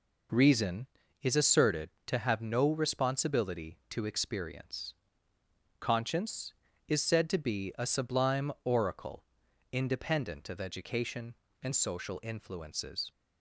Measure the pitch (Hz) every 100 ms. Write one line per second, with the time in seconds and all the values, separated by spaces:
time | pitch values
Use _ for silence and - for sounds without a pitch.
0 | _ _ _ 113 143 120 98 92 131 _
1 | _ _ 131 135 - - 120 80 78 _
2 | - 123 113 110 113 117 147 156 156 -
3 | 127 135 156 135 95 85 80 - _ -
4 | 107 - - 98 82 76 - - - -
5 | _ _ _ _ _ _ _ _ - 113
6 | 117 165 226 - - _ _ _ - 151
7 | - 165 165 185 131 104 95 - 123 -
8 | 120 127 131 135 143 - 127 123 98 -
9 | - 76 _ _ _ _ _ 127 131 127
10 | - 160 98 73 - 92 95 92 - 120
11 | 120 123 117 - _ _ 131 - 107 90
12 | - 92 113 110 - 90 78 - 69 -
13 | - _ _ _